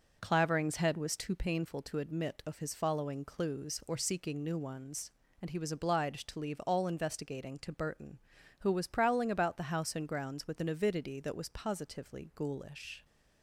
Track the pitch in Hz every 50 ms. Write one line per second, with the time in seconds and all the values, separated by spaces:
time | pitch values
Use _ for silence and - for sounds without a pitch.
0 | _ _ _ _ - - 175 160 165 165 165 156 156 156 - - 170 165 156 165
1 | 151 160 - - - - 190 - - 185 165 165 165 - - 139 143 - - 151
2 | 143 160 160 165 165 143 - - - 160 151 - 156 147 - - 165 160 156 151
3 | 147 143 139 139 143 - - - 175 156 139 135 143 151 - - - - 165 151
4 | - - 190 180 - 160 143 147 147 160 170 165 143 135 131 131 131 135 147 -
5 | - - _ _ _ _ _ - - 160 147 175 160 151 160 143 - 170 170 165
6 | 151 143 143 147 - - - 160 151 147 147 - - - 185 185 185 180 170 156
7 | 165 156 - - 151 - 139 135 131 131 135 143 - - 151 - 160 156 - -
8 | 147 143 143 - _ _ - - - - - _ - 196 185 180 175 - - -
9 | 226 240 240 247 240 226 208 185 175 170 - - 160 139 170 160 156 - - 165
10 | 151 147 160 143 139 135 139 143 - - 156 - 165 165 156 156 202 208 180 165
11 | 135 135 135 135 139 151 - - 165 - _ - - 220 202 175 151 - - -
12 | - - - 135 143 160 _ - 151 143 139 135 - - 147 - - - - -
13 | - _ _ _ _ _ _ _